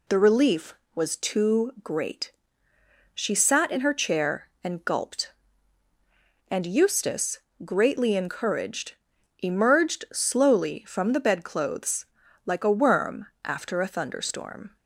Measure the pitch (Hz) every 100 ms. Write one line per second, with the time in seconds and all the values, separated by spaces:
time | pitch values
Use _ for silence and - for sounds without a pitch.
0 | _ 196 208 226 285 160 - - _ -
1 | 160 - - 214 214 220 233 208 - 160
2 | 135 - - _ _ _ _ _ _ _
3 | _ - - 202 - 285 339 262 285 285
4 | - 160 147 143 - _ 180 175 - 143
5 | - - - _ _ _ _ _ _ _
6 | _ _ _ _ _ 190 170 214 392 -
7 | 135 - - - _ _ 165 190 240 269
8 | 240 196 180 - 226 147 92 - - _
9 | _ _ _ _ 185 185 226 302 320 -
10 | - - - 240 277 214 160 151 - -
11 | 190 285 240 185 - 165 143 - - -
12 | - _ _ _ - 180 208 208 269 185
13 | 78 67 - _ - 143 - 180 185 -
14 | 131 - - - - - - _